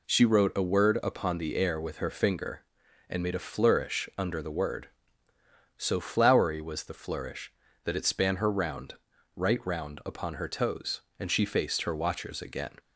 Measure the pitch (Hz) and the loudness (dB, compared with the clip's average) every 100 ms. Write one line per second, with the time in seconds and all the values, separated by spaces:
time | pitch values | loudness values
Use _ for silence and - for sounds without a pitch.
0 | - - 117 110 98 - 92 101 104 110 | -2 4 6 8 6 2 2 4 4 4
1 | - - 95 87 80 - 92 80 80 - | -2 -2 -2 0 -2 0 0 0 -4 -4
2 | 87 - 104 90 - - _ _ _ _ | -6 0 0 0 -6 -10 _ _ _ _
3 | _ 90 90 90 - - 113 85 67 - | _ -2 -2 -4 -6 2 4 4 0 -6
4 | - - 92 80 78 78 92 58 - _ | -6 -4 -2 -2 -4 -2 -2 -2 -10 _
5 | _ _ _ _ _ _ _ _ - 92 | _ _ _ _ _ _ _ _ -2 -2
6 | - - 117 131 87 78 78 78 - - | 0 4 6 6 4 -2 -6 -8 -10 -12
7 | - 78 65 - - _ _ _ - 85 | -6 -4 -4 -8 -14 _ _ _ -4 -2
8 | - - 95 92 107 98 82 67 65 - | -2 0 0 2 0 2 -2 -4 -12 -16
9 | _ _ _ - 92 - - 85 76 73 | _ _ _ -2 0 0 0 -4 -4 -8
10 | - - 87 80 - - 117 - - - | -10 -6 -6 -4 -6 -2 -2 -2 -6 -8
11 | _ _ 95 - 101 98 76 - - 78 | _ _ -4 0 2 0 0 -4 -4 -2
12 | 82 85 - - - - 73 - _ | -2 -4 -8 -10 -10 -8 -8 -12 _